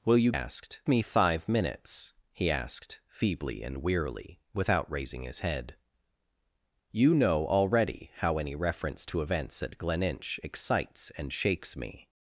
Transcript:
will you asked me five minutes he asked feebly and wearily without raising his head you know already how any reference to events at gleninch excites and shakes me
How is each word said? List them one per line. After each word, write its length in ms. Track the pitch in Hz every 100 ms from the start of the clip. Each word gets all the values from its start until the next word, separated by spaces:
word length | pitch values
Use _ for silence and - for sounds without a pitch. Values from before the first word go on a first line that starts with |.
will 120 | - 120
you 140 | 120
asked 500 | 69 - - - - -
me 140 | 123
five 460 | - 117 90 82 -
minutes 640 | 113 80 - - - - _ _
he 180 | - 87
asked 500 | 71 62 - - - _
feebly 540 | - 110 82 67 52
and 180 | 58 67
wearily 580 | 80 90 71 53 50 - _
without 360 | - 95 90 -
raising 340 | 73 65 64
his 160 | 64 -
head 360 | 87 71 60 - _ _ _ _ _ _ _ _ _ _ _
you 220 | 107 135
know 320 | 165 110 78 78
already 640 | 98 98 113 104 - - -
how 220 | 85 78
any 160 | 73
reference 520 | 71 85 - 76 - -
to 160 | 85
events 400 | 76 87 69 -
at 160 | - -
gleninch 600 | 85 82 92 67 - -
excites 680 | - - - 113 - - -
and 200 | - 71
shakes 440 | - 104 92 - -
me 340 | 57 - _ _